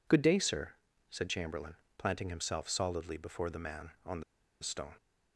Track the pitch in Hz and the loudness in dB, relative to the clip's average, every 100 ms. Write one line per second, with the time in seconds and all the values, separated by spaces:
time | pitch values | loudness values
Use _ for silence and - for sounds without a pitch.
0 | _ 156 147 196 - 73 - - _ _ | _ 8 8 6 2 -2 -6 -10 _ _
1 | _ - 90 95 85 80 78 80 _ - | _ -6 -2 -2 -2 -4 -8 -14 _ -2
2 | 98 90 92 85 - 82 - - 92 87 | 0 0 -2 -4 -2 -2 -2 0 0 0
3 | 82 78 87 - 85 85 82 78 78 - | -4 -6 -6 -4 -4 -2 -8 -8 -12 -14
4 | - 87 - _ _ _ - - 73 - | -6 -6 -6 _ _ _ -8 -6 -8 -12
5 | _ _ _ | _ _ _